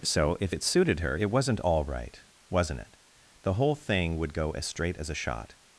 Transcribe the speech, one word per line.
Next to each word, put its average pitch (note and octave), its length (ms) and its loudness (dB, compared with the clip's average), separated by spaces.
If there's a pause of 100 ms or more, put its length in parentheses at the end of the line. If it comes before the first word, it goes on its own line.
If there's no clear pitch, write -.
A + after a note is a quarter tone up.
So D#2+ 360 2
if G2 160 -2
it E2 100 -4
suited D#3+ 380 4
her C#2+ 160 -2
it G2+ 140 0
wasn't B2+ 320 0
all D#2+ 220 2
right, B1 380 -8 (280)
wasn't E2 300 0
it? - 180 -18 (500)
the F#2+ 60 2
whole C#3 220 2
thing F2 420 0
would D#2+ 160 -2
go D#2 180 0
as - 140 -6
straight E2+ 340 -4
as D#2+ 120 -8
a E2 60 -6
shot. A1+ 380 -6 (260)